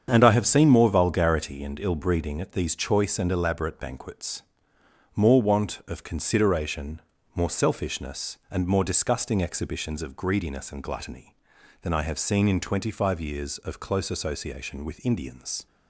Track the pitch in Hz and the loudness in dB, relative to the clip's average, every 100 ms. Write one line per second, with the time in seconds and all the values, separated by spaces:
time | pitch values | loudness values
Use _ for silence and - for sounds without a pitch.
0 | - 117 120 110 107 143 156 120 117 98 | 4 8 8 8 4 6 8 8 8 6
1 | 90 87 82 80 - 69 71 71 98 80 | 4 4 4 2 -2 -10 -8 -4 -2 -2
2 | 90 87 76 73 87 - 85 - - 104 | 0 0 -2 -6 -6 -4 -4 -4 0 0
3 | 101 - 90 90 85 82 80 - 65 65 | 0 -2 -2 0 0 -2 -4 -6 -12 -10
4 | - - - - _ _ _ _ _ _ | -14 -12 -12 -12 _ _ _ _ _ _
5 | _ - 107 127 104 104 98 - - 82 | _ 2 6 6 4 2 0 -8 -10 -10
6 | - 82 - 110 104 85 78 - 71 80 | -6 -8 -2 2 2 2 -2 -8 -8 -12
7 | _ _ _ - 85 - 92 - 76 - | _ _ _ -4 -2 0 -2 -2 -6 -6
8 | 67 71 - - _ 92 90 98 92 - | -10 -10 -12 -14 _ -4 0 0 2 -2
9 | - 117 - 104 87 - 85 76 - 78 | 0 -2 0 -2 -2 -4 -6 -6 -6 -6
10 | 73 67 92 101 85 69 - 71 71 64 | -8 -4 -2 0 -2 -8 -10 -10 -8 -8
11 | - 64 - _ _ _ - _ 92 80 | -8 -14 -18 _ _ _ -20 _ -2 -2
12 | 76 76 - 101 101 92 - 98 110 - | -2 -6 -2 2 4 2 0 -4 -4 -2
13 | 98 87 76 73 73 - - - - 98 | -2 0 -4 -6 -6 -8 -10 -10 -4 -2
14 | - 87 78 71 - 67 - 69 76 - | -2 -6 -4 -6 -8 -10 -10 -8 -8 -6
15 | 123 110 64 62 - - - _ | -4 -2 -4 -12 -12 -12 -12 _